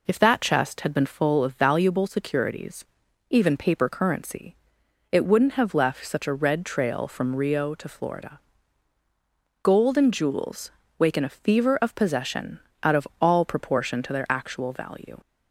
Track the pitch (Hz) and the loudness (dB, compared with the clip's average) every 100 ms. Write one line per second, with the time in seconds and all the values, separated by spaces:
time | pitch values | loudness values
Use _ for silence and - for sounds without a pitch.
0 | - - 214 254 - 139 143 - 160 147 | -6 4 4 4 0 0 0 -4 -4 0
1 | 139 - 151 151 131 - 135 156 185 180 | -2 0 0 2 0 2 2 4 2 0
2 | 190 208 - 139 113 - - - - _ | -2 -4 -4 -2 -2 -4 -12 -16 -20 _
3 | _ _ _ 247 170 143 - 165 127 - | _ _ _ 2 4 2 0 0 -2 0
4 | 185 147 - - - _ _ _ _ _ | -2 -2 -8 -14 -14 _ _ _ _ _
5 | _ 180 175 214 269 262 214 151 127 - | _ 0 4 4 4 2 0 2 0 -2
6 | - 151 - 139 147 156 180 - 120 - | -8 -6 -4 0 0 0 -4 -2 -2 -2
7 | 131 - 127 131 143 147 147 156 151 - | -8 -4 -2 -2 -2 -2 -4 -8 -14 -10
8 | - - - 147 _ _ _ _ _ _ | -10 -8 -14 -18 _ _ _ _ _ _
9 | _ _ _ _ _ _ - 196 240 269 | _ _ _ _ _ _ 2 4 4 4
10 | 269 190 151 135 - - - _ _ _ | 2 2 -2 -2 -8 -12 -16 _ _ _
11 | 165 - 170 - - 220 247 269 233 - | 0 0 -4 -2 0 2 2 0 -2 0
12 | 196 135 135 - - - _ _ 156 151 | 0 0 -4 -8 -8 -16 _ _ 2 2
13 | - _ 170 175 170 147 - 131 - 123 | 0 _ 4 4 2 -4 -2 -2 0 -6
14 | 127 139 135 131 - - 127 131 - - | -4 -6 -2 -4 -4 -8 -8 -8 -12 -14
15 | - 58 _ _ _ | -16 -18 _ _ _